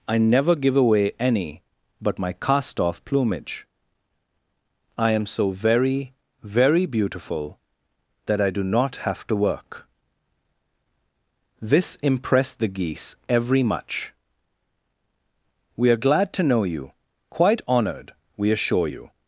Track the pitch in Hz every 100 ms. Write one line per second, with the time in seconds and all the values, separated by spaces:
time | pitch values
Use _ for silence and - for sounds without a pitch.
0 | - 113 113 123 151 160 135 135 123 107
1 | 101 - 127 110 82 76 _ _ _ _
2 | 104 - 92 - - 139 - - 87 87
3 | - 139 120 82 - - - _ _ _
4 | _ _ _ _ _ _ _ _ _ -
5 | 113 110 107 - 98 95 110 117 131 135
6 | 135 _ _ _ 101 107 131 170 180 117
7 | 101 87 - 80 76 - _ _ _ _
8 | _ _ - 104 98 95 95 110 135 -
9 | 104 95 - 104 101 73 _ - _ _
10 | _ _ _ _ _ _ _ _ _ _
11 | _ _ _ _ _ _ 110 151 180 -
12 | 147 131 - 131 131 - 110 95 85 76
13 | - - - 120 120 135 120 85 - -
14 | - _ _ _ _ _ _ _ _ _
15 | _ _ _ _ _ _ _ - 120 113
16 | 131 156 196 - 160 120 95 80 67 _
17 | _ _ _ - 180 226 - 127 101 69
18 | - _ _ - 104 107 - 98 80 62
19 | 60 _